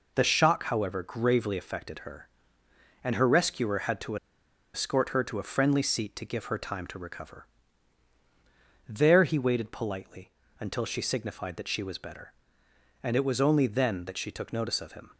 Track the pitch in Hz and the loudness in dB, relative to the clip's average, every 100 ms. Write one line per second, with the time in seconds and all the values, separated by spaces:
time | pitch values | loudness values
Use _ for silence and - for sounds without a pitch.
0 | _ - 127 - 160 170 - 117 98 95 | _ 0 2 6 4 4 0 0 0 -4
1 | 87 117 120 123 110 95 - 92 - 80 | -6 0 4 4 2 -4 -4 -8 -8 -12
2 | - 73 - _ _ _ _ _ _ _ | -12 -14 -20 _ _ _ _ _ _ _
3 | 127 107 123 156 - - 113 101 - 107 | -4 2 4 4 2 -2 -2 -2 -2 -4
4 | - 104 _ _ _ _ _ - - 135 | -4 -8 _ _ _ _ _ -10 0 0
5 | - 131 127 104 - - 139 143 135 - | 2 0 0 -4 -4 2 4 4 2 -2
6 | 107 - 107 117 - 110 - 95 87 95 | -4 -8 -6 -6 -4 -6 -4 -8 -8 -10
7 | 87 - 73 - - _ _ _ _ _ | -10 -12 -14 -16 -20 _ _ _ _ _
8 | _ _ _ _ _ _ _ _ - 104 | _ _ _ _ _ _ _ _ -14 2
9 | 151 175 175 151 127 120 107 - 110 95 | 6 8 6 2 2 2 -2 -4 -4 -4
10 | - 92 92 _ _ _ 107 - 113 - | -8 -18 -18 _ _ _ -6 -4 -4 -4
11 | - 123 107 - 95 87 - - 95 90 | -2 -2 -4 -8 -8 -8 -6 -4 -4 -8
12 | 82 - - _ _ _ _ _ _ _ | -10 -14 -18 _ _ _ _ _ _ _
13 | 123 123 139 120 139 151 127 104 127 92 | 0 2 2 2 4 4 4 2 0 0
14 | 87 - - - 101 117 107 - - 95 | -6 -6 -8 -8 -4 -2 -2 -4 -8 -14
15 | - | -16